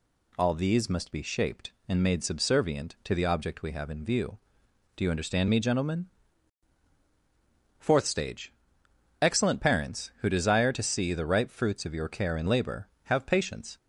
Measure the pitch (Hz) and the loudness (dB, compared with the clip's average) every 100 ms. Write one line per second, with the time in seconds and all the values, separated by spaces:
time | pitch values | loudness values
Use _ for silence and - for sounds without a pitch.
0 | _ _ _ - 90 82 95 117 113 85 | _ _ _ 0 0 2 2 2 0 -4
1 | - 78 - - 87 - - _ - 92 | -4 -8 -6 -2 -2 -4 -18 _ -2 2
2 | 92 87 - 80 - 135 92 71 76 - | 4 2 -2 -4 2 2 0 -6 -8 -14
3 | - 87 87 87 82 - 80 78 76 78 | -2 0 2 0 -2 -6 -8 -6 -6 -6
4 | 78 120 - 107 _ _ _ _ _ - | -2 -2 -2 -8 _ _ _ _ _ -2
5 | 92 80 78 92 95 113 113 123 147 160 | 0 0 -2 0 2 2 2 0 0 -4
6 | 180 _ _ _ _ _ _ _ _ _ | -8 _ _ _ _ _ _ _ _ _
7 | _ _ _ _ _ _ _ _ - 151 | _ _ _ _ _ _ _ _ 4 4
8 | - - 67 60 - _ _ _ _ _ | 4 -2 -4 -8 -14 _ _ _ _ _
9 | _ _ 170 - 196 - 156 95 69 - | _ _ 2 2 0 2 2 2 0 -8
10 | - _ 104 90 95 107 123 131 - - | -12 _ 0 2 4 4 2 0 -4 -2
11 | 87 85 78 95 120 - 113 101 - 78 | -2 -2 2 2 0 -2 -2 -2 -6 -4
12 | 78 - 92 82 87 127 104 57 - _ | -6 -2 -2 0 0 0 0 -8 -12 _
13 | - 131 - 185 - 110 - - | -2 -2 2 0 0 -10 -14 -18